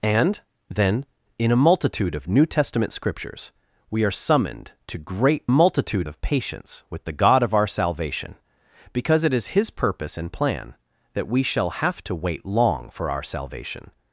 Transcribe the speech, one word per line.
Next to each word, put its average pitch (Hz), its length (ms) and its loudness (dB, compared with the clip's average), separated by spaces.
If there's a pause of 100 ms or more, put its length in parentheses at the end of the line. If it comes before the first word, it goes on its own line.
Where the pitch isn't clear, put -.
And, 113 380 2 (280)
then, 104 360 0 (320)
in 117 140 2
a 120 40 4
multitude 123 600 2
of 73 120 -8
New 117 180 4
Testament - 480 0
scriptures, - 580 -8 (380)
we 110 140 0
are 104 80 2
summoned 76 640 0 (140)
to - 100 -8
great 104 520 0
multitude 127 600 2
of 76 160 -10
patience - 720 -4
with 82 140 -8
the 82 80 -6
God 113 300 6
of 107 120 0
our 104 120 4
salvation, 85 680 -2 (580)
because 160 320 2
it 143 80 4
is 120 160 0
His 220 220 0
purpose - 460 -2
and 85 160 -6
plan 69 420 -2 (380)
that 82 160 -4
we 127 140 2
shall 95 280 0
have - 320 -4
to 98 120 -4
wait 82 300 -4
long 95 460 0
for 82 180 -4
our 69 140 -2
salvation. 65 680 -8 (220)